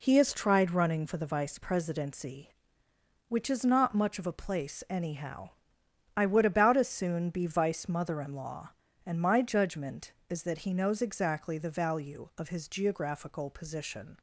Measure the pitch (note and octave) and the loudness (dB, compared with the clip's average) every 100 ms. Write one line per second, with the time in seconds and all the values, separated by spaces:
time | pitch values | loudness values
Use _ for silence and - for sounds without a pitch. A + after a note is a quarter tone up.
0 | - C4+ C#4+ - G#3 G3 F#3 F3 E3+ D#3+ | 8 6 6 2 4 6 6 4 2 2
1 | D3+ D#3 D#3 D3 C#3+ - - F3+ D#3+ D#3 | -2 -4 -2 -2 -4 -8 -2 -2 0 -4
2 | C#3+ - C3+ C3+ D3 _ _ _ _ _ | -4 -6 -12 -12 -18 _ _ _ _ _
3 | _ _ _ A#3 - C4 B3+ B3+ C4 G#3 | _ _ _ -4 0 0 4 4 4 2
4 | G#3 - F3 - - F#3 C#3+ - - F#3 | 0 -2 -6 -6 -4 -4 -4 -10 -6 -4
5 | E3 C#3+ D#3 - F#3 _ _ _ _ _ | -4 -6 -8 -10 -14 _ _ _ _ _
6 | _ - G3+ G#3+ G#3+ G3 G#3+ C4 B3 - | _ 0 4 6 4 6 6 6 2 -2
7 | F3+ E3+ F3 F3+ F3 E3+ E3 D#3+ - E3+ | -2 0 -2 -2 -2 2 0 0 -4 -2
8 | F3 D3+ C#3+ C#3 B2+ D3 D#3+ _ _ _ | -2 -4 -6 -8 -8 -10 -14 _ _ _
9 | - E3 F3+ A#3 B3 G#3 F#3+ D#3 C3+ - | -6 0 4 4 4 2 2 -2 -8 -8
10 | - _ _ E3+ F3 E3 F#3+ F#3 F#3+ G#3+ | -14 _ _ -6 -4 -4 -2 0 0 0
11 | A#3 - F3 D3+ - D#3 E3 D#3 E3 D#3+ | -4 0 -2 -2 -4 -6 -4 -2 -2 -2
12 | C#3+ C#3+ - - D#3+ F3 D3+ F#3+ G3+ G3 | -6 -12 -14 -12 -8 -8 -8 -2 -2 -2
13 | D3 D3 C#3 - C#3 - D#3+ D#3 C#3 A2 | -4 -6 -8 -8 -8 -10 -10 -8 -8 -12
14 | F#2+ - | -14 -18